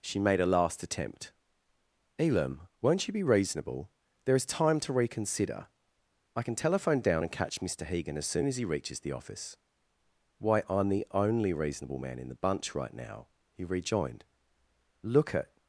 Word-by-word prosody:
She 100 - -3
made 100 -2 +4
a - - +4
last 90 -2 +3
attempt. - - -6 0.9
"Elam, 70 +7 +1
won't 185 +4 +4
you 235 - -5
be 210 -3 -1
reasonable? 95 - +1 0.3
There 130 - +6
is 130 0 +3
time 155 +2 +3
to 140 - -2
reconsider. 115 -4 0 0.7
I 115 - -1
can 120 -1 -4
telephone 160 - +2
down 80 -7 +3
and 85 - -3
catch - - -3
Mister - - -4
Hegan 80 -4 -4
as 75 - -3
soon 140 - +1
as 135 - 0
he 125 - -2
reaches 75 - -3
the - - -6
office" - - -9 0.8
"Why, 110 0 +3
I'm 100 +1 +2
the 100 +1 +1
only 105 0 +2
reasonable 70 -4 -4
man 65 -1 -8
in 65 0 -10
the 65 - -15
bunch 95 +1 0
right - - -5
now," - - -12 0.2
he 90 - -11
rejoined. 90 -8 -2 0.8
"Look 140 +9 +3
at - - -1
100 Hz, 170 wpm, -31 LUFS, 80-125 Hz, 0.9 s, There